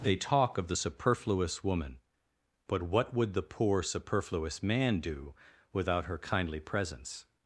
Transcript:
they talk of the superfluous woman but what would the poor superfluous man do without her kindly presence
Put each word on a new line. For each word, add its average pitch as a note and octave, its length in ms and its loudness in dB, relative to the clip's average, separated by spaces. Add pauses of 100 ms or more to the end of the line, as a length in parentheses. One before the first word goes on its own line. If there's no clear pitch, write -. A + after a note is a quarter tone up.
they G2 120 6
talk B2+ 420 2
of F2 120 -2
the F2 100 0
superfluous F#2 880 0
woman D#2 340 -2 (720)
but F#2 160 0
what G#2+ 320 2
would A2+ 180 2
the F#2+ 80 2
poor G2 400 2
superfluous F2 800 -2
man A2+ 400 2
do C#2+ 320 -8 (400)
without F2 320 0
her E2+ 140 -6
kindly E2 400 -2
presence - 680 -6 (200)